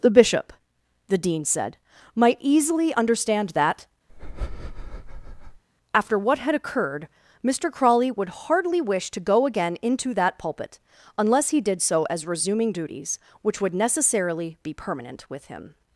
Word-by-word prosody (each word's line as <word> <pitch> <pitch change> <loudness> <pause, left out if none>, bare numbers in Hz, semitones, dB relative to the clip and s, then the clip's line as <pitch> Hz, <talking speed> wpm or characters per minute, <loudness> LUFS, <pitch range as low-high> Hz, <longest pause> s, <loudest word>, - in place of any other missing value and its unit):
The 245 - +6
bishop, 240 -3 +6 0.6
the 195 - +3
dean 165 -4 -3
said, - - -1 0.4
might 235 +2 +5
easily 315 +2 +3
understand 225 -3 +1
that, 155 -3 0 2.1
after 215 0 +3
what 265 +9 +1
had 315 - -1
occurred, 160 - -3 0.3
Mister 265 +7 -1
Crawley 245 -1 +4
would 200 -5 -5
hardly 345 - 0
wish 190 - -3
to 210 - -8
go 205 +8 +3
again 175 -10 -2
into 250 +2 -2
that 185 -4 +1
pulpit, - - -9 0.4
unless 255 +8 +3
he 305 -1 +2
did 195 -4 -2
so 160 -2 +3
as 170 -1 -5
resuming 200 +6 0
duties 155 -5 -6 0.3
which 210 -1 -2
would 190 -2 -1
necessarily 185 - +1
be 155 - -9
permanent - - -10
with - - -13
him. - - -17
215 Hz, 145 wpm, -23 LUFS, 180-255 Hz, 2.1 s, The